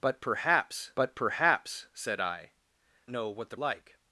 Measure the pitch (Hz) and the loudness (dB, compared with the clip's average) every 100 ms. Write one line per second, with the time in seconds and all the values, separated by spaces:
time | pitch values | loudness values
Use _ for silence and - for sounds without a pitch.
0 | 135 - - 104 151 170 - - - - | 0 -2 -2 0 4 2 2 -10 -6 0
1 | 131 - 113 - 165 139 - - - - | 0 0 -2 4 4 4 0 -14 -14 -10
2 | - 101 90 87 82 _ _ _ _ _ | -6 -2 -2 -4 -12 _ _ _ _ _
3 | - 123 110 104 110 120 143 110 - _ | -8 -6 -4 -6 -10 -4 -4 -4 -8 _
4 | _ | _